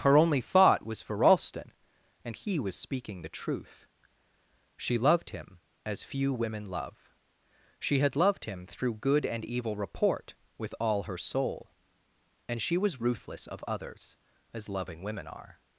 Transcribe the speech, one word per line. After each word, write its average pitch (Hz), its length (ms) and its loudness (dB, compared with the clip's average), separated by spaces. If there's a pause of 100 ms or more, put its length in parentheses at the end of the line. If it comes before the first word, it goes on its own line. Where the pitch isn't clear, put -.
Her 139 160 8
only 156 240 6
thought 175 420 6
was 110 200 -6
for 107 120 -4
Ralston, 127 580 4 (520)
and 117 100 -6
he 196 220 -2
was 101 180 0
speaking 110 460 -6
the 80 80 -8
truth. - 560 -6 (880)
She - 220 -2
loved 143 320 2
him 87 300 -12 (260)
as 104 180 -4
few 135 300 -2
women 107 380 -4
love. - 420 -8 (640)
She - 220 0
had 143 160 0
loved 190 300 2
him 92 200 -10
through 120 300 -2
good 139 320 2
and 110 180 -4
evil 113 300 -2
report, 110 580 0 (240)
with 110 220 -6
all 107 240 2
her 92 160 -6
soul. - 540 -2 (760)
And 120 140 -4
she 175 160 0
was 175 240 -2
ruthless 117 440 -4
of - 220 -10
others, - 480 -8 (380)
as 107 160 -8
loving 87 320 -6
women 95 260 -8
are. - 320 -16 (180)